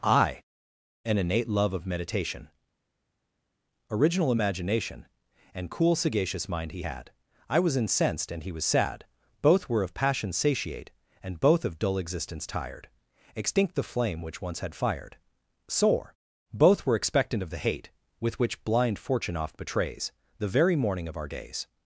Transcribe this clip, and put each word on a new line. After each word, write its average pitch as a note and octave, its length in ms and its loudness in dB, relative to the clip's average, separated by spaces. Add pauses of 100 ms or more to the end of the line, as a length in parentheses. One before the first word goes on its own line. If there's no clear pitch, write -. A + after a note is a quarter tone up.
I G#2 380 4 (640)
An G#2+ 140 2
innate F#2+ 280 2
love G2+ 280 2
of E2+ 100 -4
meditation. F2 640 -4 (1400)
Original D3 440 2
imagination. G2 720 -2 (480)
And F2+ 180 -6
cool E3+ 240 4
sagacious G2 540 -2
mind E2 240 -4
he E2 100 -8
had: C#2 300 -8 (400)
I C#3+ 80 4
was E3 180 2
incensed A2+ 540 0
and E2+ 120 -6
he F2+ 80 -6
was D#2+ 140 -6
sad. D2+ 400 0 (380)
Both F3 260 4
were A2+ 140 2
of F2+ 100 -4
passion B2+ 400 -2
satiate E2+ 580 -2 (320)
And F#2 160 -8
both D#3+ 280 4
of E2+ 120 -4
dull G2 200 0
existence E2+ 480 -6
tired. C2+ 420 -8 (460)
Extinct F#3+ 400 0
the C#3 80 0
flame F#2+ 400 -4
which D#2+ 180 -10
once F2 200 -6
had E2 140 -6
fired; E2 440 -4 (500)
sore - 460 0 (360)
Both D#3 360 4
were A#2+ 100 4
expectant B2 460 0
of D#2+ 80 -6
the E2 80 -8
hate D#2+ 320 -2 (280)
With A#2 200 -2
which - 260 0
blind A2+ 340 2
Fortune G#2 380 -2
oft D#2 220 -4
betrays D#2+ 540 -4 (260)
The G#2 100 -2
very D#3+ 280 4
morning F#2+ 320 0
of D#2 80 -8
our D2+ 120 -6
days. B1 380 -8 (180)